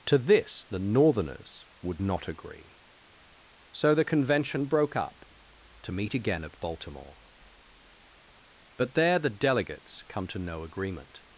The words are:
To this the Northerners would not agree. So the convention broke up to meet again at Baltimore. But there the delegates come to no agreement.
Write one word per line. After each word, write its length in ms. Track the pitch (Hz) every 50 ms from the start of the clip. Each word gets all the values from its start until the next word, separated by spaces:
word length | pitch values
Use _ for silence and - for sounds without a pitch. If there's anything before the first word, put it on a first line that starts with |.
| -
To 120 | - 147
this 480 | 135 120 143 214 185 - - - - - -
the 100 | 104 90
Northerners 840 | 95 101 107 131 151 160 135 110 85 69 64 - - - - - - - - -
would 200 | - 87 85 80
not 280 | 98 95 92 85 - -
agree. 500 | 80 - - 78 78 78 - - - - - - - - - - - - - - - - - - - - - -
So 220 | - - - 151 151
the 100 | 156 156
convention 600 | - 165 151 135 123 143 147 139 - - 139 143
broke 320 | 139 156 151 151 147 -
up 300 | 127 80 69 - - - - - - - - - - - - - -
to 80 | - -
meet 240 | 90 92 104 107 -
again 300 | 127 104 107 92 80 78
at 160 | 76 - -
Baltimore. 560 | - 82 82 - - 80 71 69 69 69 67 - - - - - - - - - - - - - - - - - - - - - - - - - - - - - - - -
But 180 | - 127 127 -
there 240 | 160 160 170 180 175
the 120 | 151 135
delegates 720 | 104 101 - 139 131 117 92 - 73 - - - - - -
come 220 | - - 107 92 90
to 100 | - 98
no 240 | 90 87 82 80
agreement. 600 | 82 82 80 98 95 95 92 76 67 - - - - - -